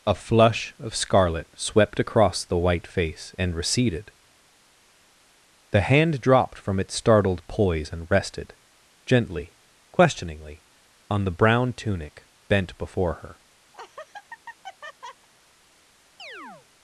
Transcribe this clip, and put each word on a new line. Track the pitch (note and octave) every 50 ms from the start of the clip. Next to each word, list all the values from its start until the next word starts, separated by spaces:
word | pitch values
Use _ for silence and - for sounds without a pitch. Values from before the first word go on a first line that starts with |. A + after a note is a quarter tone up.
| _
A | G#2+ G2
flush | - - - A#2 A2 A2 A#2 A2+ - - - - -
of | - A2+ -
scarlet | - - - - G2+ F#2 F2 E2 E2 D2+ _ _
swept | - - - - G#2+ G#2 - - -
across | - - - A#2 G#2 F#2+ - - -
the | _ F#2
white | F2 F2 F2+ F2 E2+ -
face | - - F#2+ E2+ D#2+ D#2 - - - -
and | - F#2 F2+ E2+
receded. | E2 E2 - - B2+ B2+ A2+ E2+ - - - _ _ _ _ _ _ _ _ _ _ _ _ _ _ _ _ _ _ _ _ _ _ _ _ _ _ _ _ _ _ _ _
The | - G#2
hand | F#2 - C3 D3 D#3+ E3+ D#3 B2
dropped | - B2 C3 B2+ G2+ - -
from | - - - G2 F#2+
its | F#2 - -
startled | - - A#2+ A2 G#2+ G2 G2 F2+ E2+ _
poise | - - - G#2 F#2 E2 D#2+ D2+ -
and | - E2 E2 -
rested, | G2+ F#2+ - - - - D#2+ - - _ _ _ _ _ _ _ _ _ _
gently, | - B2+ B2 A2 D#2 F2+ D2+ D#2 - _ _ _ _ _ _ _ _
questioningly, | - - F3+ D3+ - - - E2 D#2 D#2 D2+ D2+ D2+ - _ _ _ _ _ _ _ _ _ _
on | G#2+ G2+ G2
the | F#2+ E2+
brown | - A2 A2 A#2 A#2+ B2+ B2+ A2+
tunic | - - A2 G2 F2 D2+ D2+ _ - _ _ _ _ _ _
bent | G#2 G2 F#2 E2+ - -
before | F2 - - - F#2 E2 D2+
her. | - - E2+ F2 _ _ _ _ _ _ _ _ - G#4 _ _ D#5 D5+ _ _ G5+ _ _ A#5 _ _ A#5 A5+ _ _ F#5+ _ _ - D#5 _ _ - B4 B4+ _ _ _ _ _ _ _ _ _ _ _ _ _ _ _ _ _ _ _ _ _ E5+ D5+ - - C5+ A5+ F#5 C#5+ A#4+ _ _ _